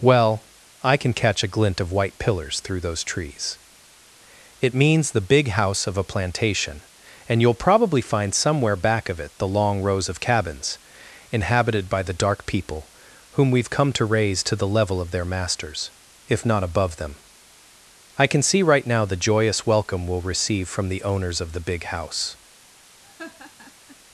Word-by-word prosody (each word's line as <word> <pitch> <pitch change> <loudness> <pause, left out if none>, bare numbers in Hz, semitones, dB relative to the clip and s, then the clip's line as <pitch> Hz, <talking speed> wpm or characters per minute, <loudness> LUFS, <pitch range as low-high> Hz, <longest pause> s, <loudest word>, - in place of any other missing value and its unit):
"Well, 115 -3 +5 0.4
I 130 +1 +5
can 130 -3 0
catch 110 -1 +2
a - - 0
glint 100 -1 0
of 90 -2 -5
white 100 -1 -1
pillars - - -2
through 95 -2 -6
those 85 -2 -4
trees. 80 -7 -6 1.0
It 130 -2 +1
means 150 +2 +4
the 110 - 0
'big 135 +8 +4
house' 100 -2 0
of 100 -1 -5
a 100 - 0
plantation, 90 -5 -2 0.4
and 115 0 +2
you'll 120 -1 +5
probably 190 - +4
find 105 -3 -2
somewhere 120 -3 +2
back 110 +3 0
of 90 -3 -6
it 75 - -12
the 100 - -2
long 100 0 0
rows 95 -2 0
of 95 - -8
cabins, - - -1 0.5
inhabited 120 -6 +1
by 95 0 -1
the 95 - -6
dark 100 +2 -1
people, 80 -7 -6 0.4
whom 140 -2 +3
we've 125 -3 +1
come 140 -1 +2
to 115 - +2
raise 105 -4 +1
to 110 - 0
the 100 -1 -2
level 100 -3 +1
of 85 -1 -6
their 90 0 -4
masters, 90 -1 -4 0.4
if - - -1
not 110 -3 +2
above 90 -1 -1
them. 75 -1 -10 1.0
I 140 0 +5
can 150 -1 +2
see 190 +8 +5
right 145 -7 +5
now 115 -2 +2
the 95 -2 -3
joyous 110 +3 +2
welcome 100 -5 +1
we'll 90 0 -4
receive 95 +1 -1
from 95 0 -4
the 95 0 -5
owners 95 -3 -2
of 85 -3 -8
the 90 - -6
big 85 0 -5
house. - - -5
100 Hz, 175 wpm, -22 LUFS, 95-115 Hz, 1.0 s, Well